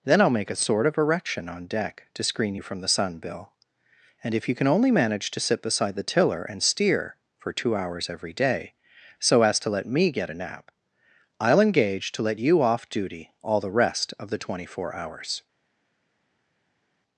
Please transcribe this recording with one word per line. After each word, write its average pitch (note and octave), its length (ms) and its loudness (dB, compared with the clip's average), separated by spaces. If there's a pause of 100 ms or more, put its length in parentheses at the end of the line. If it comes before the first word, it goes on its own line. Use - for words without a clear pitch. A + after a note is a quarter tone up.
Then D3+ 160 4
I'll F3+ 120 6
make G#2+ 180 0
a F#2+ 60 -4
sort A2+ 320 2
of D3+ 100 0
erection D#3 500 0
on F2 200 -10
deck G#2 480 -4
to A#2 80 -6
screen G#2 320 -2
you F#2+ 80 -6
from F#2+ 180 -10
the F#2 80 -6
sun, F#2 300 0
Bill; E2+ 340 -12 (720)
and A2+ 100 -2
if A2 140 0
you B2+ 80 0
can C3+ 120 2
only A3+ 240 4
manage A2+ 400 2
to - 100 -6
sit - 200 0
beside G2+ 340 -2
the G2 140 -6
tiller F#2 320 2
and G2 220 -8
steer D3 540 0 (200)
for F#2 140 -8
two A2+ 240 -2
hours F2 340 -6
every E2+ 220 -10
day, A#2+ 420 -2 (460)
so A#2+ 220 6
as G#2+ 180 4
to A2+ 100 -2
let G2+ 160 -2
me D#3+ 240 2
get G#2 200 -4
a E2 40 -10
nap, E2 380 -12 (680)
I'll B2 220 6
engage C3 540 2
to - 80 -6
let A2 180 -2
you D3+ 220 4
off A#2 260 2
duty F2 440 -6 (100)
all G#2+ 180 2
the G2 120 -4
rest G#2+ 460 0
of G#2 120 -12
the G#2+ 80 -4
twenty F2+ 280 -8
four F2 300 -8
hours. D#2+ 460 -10 (1800)